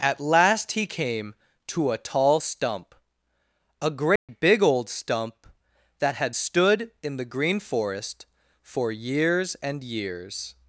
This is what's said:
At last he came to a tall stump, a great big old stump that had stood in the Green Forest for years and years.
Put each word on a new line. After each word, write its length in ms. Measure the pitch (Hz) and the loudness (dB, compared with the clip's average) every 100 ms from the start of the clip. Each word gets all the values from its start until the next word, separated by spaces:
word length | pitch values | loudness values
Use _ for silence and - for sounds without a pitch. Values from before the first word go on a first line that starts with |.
At 180 | 139 131 | 0 0
last 520 | 147 165 185 220 - | 4 6 6 4 -2
he 160 | 220 208 | -4 -4
came 480 | - 135 113 107 - _ _ - | -4 -2 -2 -6 -12 _ _ -8
to 240 | - 139 | -2 0
a 60 | 110 | 0
tall 420 | - 139 135 156 | -2 2 4 4
stump, 580 | - - 127 101 87 _ _ _ _ _ _ _ _ _ | 0 -4 -4 -4 -10 _ _ _ _ _ _ _ _ _
a 80 | 151 | -4
great 500 | 135 151 202 - 120 | 0 0 0 -2 0
big 220 | 165 220 | 4 6
old 300 | 190 127 113 | 4 2 -4
stump 560 | - - 117 113 _ - _ _ _ _ _ | -10 -4 -4 -4 _ -20 _ _ _ _ _
that 160 | 143 131 | -4 -2
had 200 | 135 | -4
stood 560 | 120 - 175 185 208 226 _ | -4 -2 2 4 2 -2 _
in 140 | 147 | -8
the 100 | 135 | -8
Green 360 | 123 123 156 202 | -6 -2 -2 -2
Forest 640 | - 123 104 98 - - - _ _ _ | -2 -2 0 -4 -8 -14 -20 _ _ _
for 300 | _ - 117 | _ -4 -2
years 640 | 110 120 143 165 175 185 | -4 -4 0 2 0 -2
and 300 | - 139 143 | -6 -6 -8
years. 720 | 123 113 98 87 92 - - _ | -6 -6 -4 -8 -10 -12 -14 _